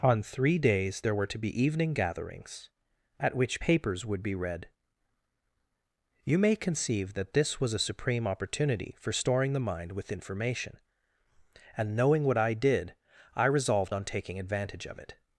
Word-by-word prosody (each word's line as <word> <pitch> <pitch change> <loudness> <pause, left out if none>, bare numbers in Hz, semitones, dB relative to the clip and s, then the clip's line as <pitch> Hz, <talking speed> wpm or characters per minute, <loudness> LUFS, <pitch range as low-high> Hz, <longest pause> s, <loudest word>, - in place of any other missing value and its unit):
On 120 -5 +5
three 135 - +2
days 100 - +2
there 115 -2 +1
were 100 -1 0
to 105 - -6
be 110 +1 -3
evening 155 +3 +2
gatherings, 85 - -5 0.5
at - - 0
which 130 -1 0
papers 120 - +1
would 100 -4 -4
be 100 -1 -3
read. 90 -2 -5 1.6
You 155 - +3
may 210 +3 +5
conceive 120 - -2
that 95 0 -5
this 145 +1 +2
was 130 -4 0
a 105 -5 +1
supreme 120 -2 -2
opportunity 100 +4 -2
for 110 - -5
storing 130 +4 +2
the 140 - 0
mind 90 -6 -5
with 100 0 -7
information, 115 +5 -5 1.0
and 105 -1 -2
knowing 145 +4 +5
what 130 -3 +3
I 110 +1 +3
did, 125 +5 +1 0.4
I - - +4
resolved 115 -9 +2
on 100 0 -2
taking 100 -4 -6
advantage 100 -1 -5
of - - -12
it. - - -16
110 Hz, 165 wpm, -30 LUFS, 100-135 Hz, 1.6 s, On